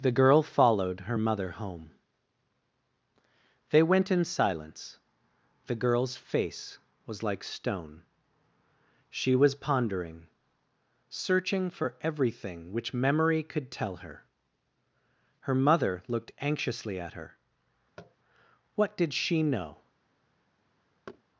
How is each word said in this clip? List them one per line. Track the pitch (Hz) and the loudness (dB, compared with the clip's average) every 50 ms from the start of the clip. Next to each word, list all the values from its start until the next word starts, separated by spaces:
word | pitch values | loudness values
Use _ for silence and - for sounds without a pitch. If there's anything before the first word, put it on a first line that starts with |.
The | 131 131 | 0 2
girl | 120 131 131 131 143 156 | 4 6 6 8 8 6
followed | 151 - - - 131 120 113 101 92 92 90 92 | 4 2 4 6 6 6 6 4 0 -2 -4 -6
her | 90 98 117 | -6 -4 -2
mother | 110 110 113 110 98 95 90 | 0 0 0 0 -2 -4 -6
home. | 87 107 110 98 90 82 80 78 - _ _ _ _ _ _ _ _ _ _ _ _ _ _ _ _ _ _ _ _ _ _ _ _ _ _ _ _ _ _ _ _ _ _ _ | -6 -8 -8 -8 -8 -12 -14 -18 -20 _ _ _ _ _ _ _ _ _ _ _ _ _ _ _ _ _ _ _ _ _ _ _ _ _ _ _ _ _ _ _ _ _ _ _
They | - 151 | 6 6
went | 165 160 185 190 190 - | 6 8 4 4 4 4
in | 190 180 170 | 2 2 2
silence. | - - - 120 101 90 78 78 78 - - - - - _ _ _ _ _ _ _ _ _ _ _ _ _ _ | 0 0 0 2 2 2 -2 -6 -12 -14 -16 -18 -18 -18 _ _ _ _ _ _ _ _ _ _ _ _ _ _
The | - 123 | -6 -4
girl's | 110 127 123 120 120 127 127 - | 0 0 2 2 2 0 -2 -6
face | - - - - 131 98 85 - - - - - - _ _ _ _ _ | -12 -10 -2 0 0 0 0 -6 -12 -14 -16 -16 -20 _ _ _ _ _
was | - 110 98 | -12 -8 -4
like | 113 107 101 98 - | -2 -4 -4 -4 -8
stone. | - - - - 127 104 90 82 76 76 85 _ _ _ _ _ _ _ _ _ _ _ _ _ _ _ _ _ _ _ _ _ _ | -14 -14 -6 -4 -4 -4 -4 -8 -10 -16 -18 _ _ _ _ _ _ _ _ _ _ _ _ _ _ _ _ _ _ _ _ _ _
She | - - - 135 127 | -10 -4 0 2 4
was | 127 143 143 127 | 6 4 4 4
pondering, | - - 151 139 127 120 107 98 92 87 82 82 82 85 _ _ _ _ _ _ _ _ _ _ _ _ _ _ _ _ _ | 0 -2 -2 0 0 0 -2 -2 -4 -6 -8 -12 -16 -20 _ _ _ _ _ _ _ _ _ _ _ _ _ _ _ _ _
searching | - - - - 185 185 180 - 190 190 185 180 | -14 -10 -2 0 0 0 2 0 -2 -2 -2 -4
for | - - - 123 - _ | -4 -4 -4 -4 -4 _
everything | - 165 151 147 139 117 110 - - 98 87 85 82 87 | -6 -6 0 2 0 0 0 -4 -10 -10 -10 -10 -12 -6
which | 98 117 117 - - | -6 -6 -6 -4 -4
memory | 123 127 135 147 156 160 165 160 160 | 0 0 2 2 2 2 2 0 0
could | 151 _ - 156 131 123 | -4 _ -6 -6 -6 -6
tell | - - 131 101 90 | -6 -6 -4 -6 -6
her. | - - 80 71 - _ _ _ _ _ _ _ _ _ _ _ _ _ _ _ _ _ _ _ _ _ _ _ _ | -8 -12 -16 -16 -18 _ _ _ _ _ _ _ _ _ _ _ _ _ _ _ _ _ _ _ _ _ _ _ _
Her | - - 131 | -4 0 2
mother | 131 135 147 160 160 131 98 92 90 - - | 4 4 4 4 4 2 -2 -2 -4 -4 -4
looked | 117 117 113 - - - | -4 -4 -4 -8 -14 -8
anxiously | 139 147 151 143 - 131 113 - - 107 98 90 | -4 -4 -4 -2 -2 -6 -6 -6 -6 -6 -6 -6
at | 87 82 | -6 -8
her. | - 82 78 78 - _ _ _ _ _ _ _ _ _ _ _ _ - - _ _ _ _ _ _ _ _ _ _ _ _ _ _ | -10 -12 -14 -14 -18 _ _ _ _ _ _ _ _ _ _ _ _ -20 -20 _ _ _ _ _ _ _ _ _ _ _ _ _ _
What | - 208 - - | -2 -2 0 0
did | - 175 151 | -2 -2 -2
she | - - - - 170 160 | -2 -4 -2 0 0 2
know? | 156 151 135 98 85 76 73 - _ _ _ _ _ _ _ _ _ _ _ _ _ _ _ _ _ _ _ _ _ _ _ _ _ - - _ _ _ _ | 2 2 0 -2 -4 -8 -12 -18 _ _ _ _ _ _ _ _ _ _ _ _ _ _ _ _ _ _ _ _ _ _ _ _ _ -18 -18 _ _ _ _